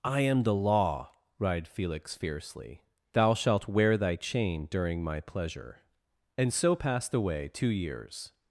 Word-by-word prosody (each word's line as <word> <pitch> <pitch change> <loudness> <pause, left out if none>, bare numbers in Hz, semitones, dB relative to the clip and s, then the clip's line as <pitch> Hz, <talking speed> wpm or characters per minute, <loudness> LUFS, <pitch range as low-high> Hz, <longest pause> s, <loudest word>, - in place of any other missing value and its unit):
I 135 +2 +1
am 135 -2 +4
the 110 -3 +3
law!" 100 -7 +2 0.3
cried 85 -4 -1
Felix 80 -5 -6
fiercely;" 75 -1 -9 0.3
thou 110 -1 +6
shalt 110 -2 +2
wear 110 +1 +5
thy 90 -5 0
chain 85 - -2
during 85 0 -2
my 80 -1 -4
pleasure." 85 0 -8 0.6
And 130 -2 +2
so 175 0 +4
passed 125 -5 -2
away 85 - -1
two 125 - -2
years. 95 -9 -5
100 Hz, 150 wpm, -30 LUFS, 85-120 Hz, 0.6 s, thou